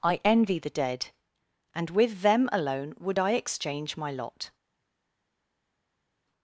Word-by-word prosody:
I 170 +1 +3
envy 215 -3 +5
the 150 - -6
dead, 130 -4 -2 0.7
and 170 0 -3
with 210 +1 +2
them 220 +5 +5
alone 140 -6 -2
would 195 +1 -1
I 190 +2 +3
exchange 150 -10 -3
my 150 -2 -5
lot. 125 -4 -8
170 Hz, 120 wpm, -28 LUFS, 145-205 Hz, 0.7 s, envy